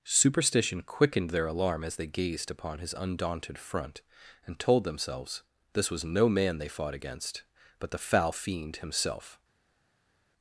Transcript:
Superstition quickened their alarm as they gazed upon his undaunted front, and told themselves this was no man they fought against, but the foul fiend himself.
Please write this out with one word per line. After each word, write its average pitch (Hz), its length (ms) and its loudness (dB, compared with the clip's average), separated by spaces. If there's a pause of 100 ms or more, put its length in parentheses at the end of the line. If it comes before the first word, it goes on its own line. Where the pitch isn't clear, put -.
Superstition 131 760 4
quickened 101 480 2
their 82 160 2
alarm 82 380 0
as 82 140 -6
they 82 100 -4
gazed 85 420 -2
upon 78 300 -8
his 87 160 -8
undaunted 85 600 -4
front, 78 440 -6 (440)
and 85 120 -8
told 123 260 4
themselves 76 600 -6 (300)
this - 180 2
was 82 120 -4
no 90 240 4
man 95 300 4
they 73 100 -6
fought 73 280 -6
against, 69 480 -10 (360)
but - 120 -6
the - 80 -4
foul 87 340 4
fiend 80 460 -6
himself. - 600 -4 (1000)